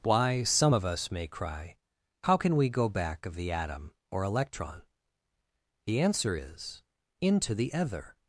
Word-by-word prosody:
"Why," 125 Hz, +3 st, +3 dB
some 150 Hz, +6 st, +6 dB
of 110 Hz, -8 st, +3 dB
us 90 Hz, +7 st, -3 dB
may 85 Hz, -3 st, -5 dB
cry, 80 Hz, +2 st, -9 dB, 0.5 s
"how 185 Hz, 0 st, +6 dB
can 180 Hz, -2 st, +1 dB
we 140 Hz, -3 st, +4 dB
go 120 Hz, -2 st, +1 dB
back 85 Hz, -6 st, -4 dB
of 90 Hz, -, -8 dB
the 90 Hz, +1 st, -5 dB
Atom, 80 Hz, -3 st, -6 dB, 0.2 s
or 95 Hz, -, -2 dB
Electron?" 110 Hz, +8 st, -3 dB, 1.0 s
The 110 Hz, +5 st, 0 dB
answer 195 Hz, +4 st, +2 dB
is -, -, -9 dB, 0.4 s
"INTO 190 Hz, -, +3 dB
THE 120 Hz, +6 st, -2 dB
ETHER"! 165 Hz, -3 st, -4 dB
110 Hz, 160 wpm, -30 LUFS, 85-140 Hz, 1.0 s, some